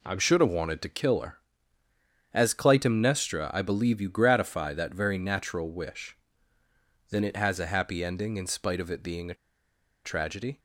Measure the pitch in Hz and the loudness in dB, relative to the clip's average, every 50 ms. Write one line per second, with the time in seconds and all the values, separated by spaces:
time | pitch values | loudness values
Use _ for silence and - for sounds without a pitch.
0 | _ 87 95 95 - - 170 175 165 107 87 85 80 80 80 82 - 80 _ - | _ -6 -2 0 4 4 6 6 6 4 4 0 0 -2 -4 -6 -8 -10 _ -2
1 | - 139 120 - - - - _ _ _ _ _ _ _ _ _ _ _ _ _ | 0 0 0 0 -2 -8 -14 _ _ _ _ _ _ _ _ _ _ _ _ _
2 | _ _ _ _ _ _ - 113 120 113 - - - 143 139 139 - 127 113 110 | _ _ _ _ _ _ 2 2 2 2 2 4 6 6 6 8 6 4 4 4
3 | 113 131 147 - - - - 80 76 - - 95 98 95 98 101 120 120 113 101 | 4 2 2 0 -4 -4 -4 -6 -6 -4 -4 -4 0 0 0 2 2 2 2 0
4 | 101 92 92 107 113 123 127 113 - - - 87 78 76 73 80 82 - - 90 | -2 -4 2 4 6 6 6 4 2 -2 -4 -4 -4 -4 -2 -4 -4 -4 -2 -2
5 | 101 101 98 92 92 98 98 95 - - - 87 82 82 82 90 87 - - - | 0 0 0 -2 -2 -2 -2 -2 -4 -6 -6 -4 -6 -4 -6 -8 -8 -8 -10 -12
6 | - - - _ _ _ _ _ _ _ _ _ _ _ _ _ _ _ _ _ | -14 -14 -18 _ _ _ _ _ _ _ _ _ _ _ _ _ _ _ _ _
7 | _ _ - 104 104 101 - 104 104 101 92 85 85 82 98 95 90 - 92 87 | _ _ -2 -2 -2 -2 -2 0 -2 0 0 -2 -4 -2 0 -2 -2 -2 -4 -4
8 | 87 87 90 92 104 107 110 101 92 87 - - - 101 90 90 90 85 85 - | -4 -4 -4 -4 -4 -4 -4 -6 -4 -6 -8 -4 -2 -2 -2 -2 -4 -4 -6 -6
9 | - 87 85 87 85 87 87 _ _ _ _ _ _ _ _ _ _ _ _ _ | -6 -8 -6 -6 -8 -8 -12 _ _ _ _ _ _ _ _ _ _ _ _ _
10 | _ - - 85 78 80 90 101 113 123 143 _ | _ -6 -4 -4 -4 -4 -4 -6 -8 -8 -8 _